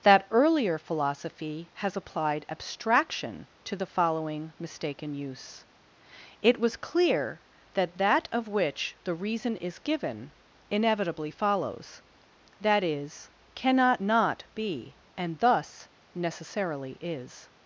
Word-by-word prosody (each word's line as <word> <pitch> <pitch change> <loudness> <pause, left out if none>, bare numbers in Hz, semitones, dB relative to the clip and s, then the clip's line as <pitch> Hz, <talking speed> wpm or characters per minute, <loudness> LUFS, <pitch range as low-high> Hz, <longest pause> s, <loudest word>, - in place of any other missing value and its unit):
That 195 -1 +9
earlier 245 - +5
philosophy 155 +1 -4
has 200 -2 -3
applied 155 -5 -2
abstraction 230 - 0 0.2
to 205 - -4
the 190 0 -3
following 160 -3 -1
mistaken 155 -3 -7
use. 140 -2 -10 0.8
It 240 +2 +6
was 235 0 +2
clear 350 0 +1 0.3
that 180 -2 0
that 205 +12 +4
of 235 -1 -1
which 205 -9 -1
the 180 - -2
reason 220 +5 -3
is 175 0 -7
given 150 - -4 0.4
inevitably 200 -8 +1
follows, 205 +1 -2 0.6
that 210 -2 +4
is, 150 -2 -4 0.3
cannot 255 -3 +5
not 215 +1 +3
be, 220 -4 -6 0.2
and 170 -3 -4
thus 245 +1 +2 0.2
necessarily 165 -5 -4
is. 160 -7 -8
180 Hz, 110 wpm, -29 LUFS, 155-220 Hz, 0.8 s, That